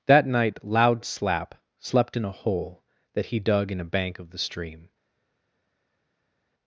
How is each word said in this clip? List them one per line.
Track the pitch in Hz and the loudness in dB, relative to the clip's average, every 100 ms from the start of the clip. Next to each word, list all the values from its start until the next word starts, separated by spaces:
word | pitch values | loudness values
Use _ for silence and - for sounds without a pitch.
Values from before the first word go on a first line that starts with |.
| - | 6
"That | 143 | 6
night | 135 123 113 - | 6 0 0 -2
Loud | 107 110 120 117 | -2 4 4 2
Slap | - - 98 85 87 - _ _ | -6 -4 -2 -2 -4 -16 _ _
slept | - 123 123 120 | 0 0 0 -4
in | |
a | 101 | -6
hole | - 113 92 80 87 _ _ _ | -4 -4 -2 -6 -14 _ _ _
that | - - | -6 -4
he | 117 | -2
dug | 104 104 98 | 2 0 0
in | 92 | -6
a | |
bank | 87 95 92 90 | -4 -2 -4 -8
of | 87 | -16
the | 90 | -10
stream. | - - 82 80 85 _ _ _ _ _ _ _ _ _ _ _ _ _ _ _ _ _ | -10 -8 -10 -12 -20 _ _ _ _ _ _ _ _ _ _ _ _ _ _ _ _ _